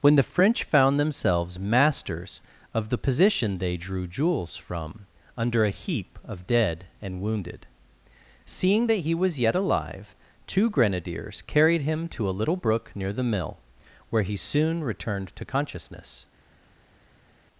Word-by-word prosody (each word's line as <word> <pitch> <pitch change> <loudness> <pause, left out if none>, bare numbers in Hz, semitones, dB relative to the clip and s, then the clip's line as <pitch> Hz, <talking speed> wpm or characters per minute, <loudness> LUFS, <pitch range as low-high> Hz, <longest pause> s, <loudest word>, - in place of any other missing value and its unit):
When 145 0 +7
the 140 - +6
French 195 - +3
found 140 -1 +4
themselves 90 - 0
masters 100 - +1 0.3
of 110 -1 -2
the 125 - 0
position 135 - +3
they 90 -1 -2
drew 90 +1 -5
Jules 120 - -1
from 85 +3 -8 0.3
under 115 -2 +2
a 100 - -2
heap 125 - -5
of 90 -5 -10
dead 95 -7 +1 0.2
and 95 -2 -7
wounded. 105 -3 -4 0.8
Seeing 210 +6 +3
that 220 -6 +2
he 165 +2 0
was 170 -5 0
yet 115 +8 +3
alive, 195 +1 -2 0.3
two 220 +4 +2
grenadiers 100 - -1
carried 160 +2 +4
him 155 +3 -2
to 105 -10 -3
a 95 +1 -3
little 160 +12 +1
brook 115 -11 -1
near 100 0 -4
the 130 - -2
mill, 105 - -2 0.5
where 110 - +2
he 100 +1 -3
soon 160 +8 +2
returned 100 - -4
to - - -10
consciousness. - - -5
115 Hz, 145 wpm, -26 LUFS, 95-155 Hz, 0.8 s, When